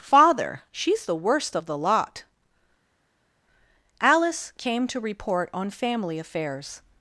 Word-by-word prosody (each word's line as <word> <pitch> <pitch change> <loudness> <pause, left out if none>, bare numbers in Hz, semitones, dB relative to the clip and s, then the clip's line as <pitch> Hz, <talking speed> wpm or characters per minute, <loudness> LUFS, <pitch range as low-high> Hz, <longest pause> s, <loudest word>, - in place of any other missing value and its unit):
"Father, 305 +4 +6
she's 405 +7 -1
the 170 - -2
worst 215 - 0
of 165 -2 -3
the 155 -3 -5
lot." 190 +9 0 1.8
Alice 325 +1 +4
came 245 0 -1
to 255 - -4
report 205 -5 -3
on 190 +2 -4
family 205 -7 -4
affairs. 150 -4 -7
215 Hz, 120 wpm, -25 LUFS, 165-270 Hz, 1.8 s, Father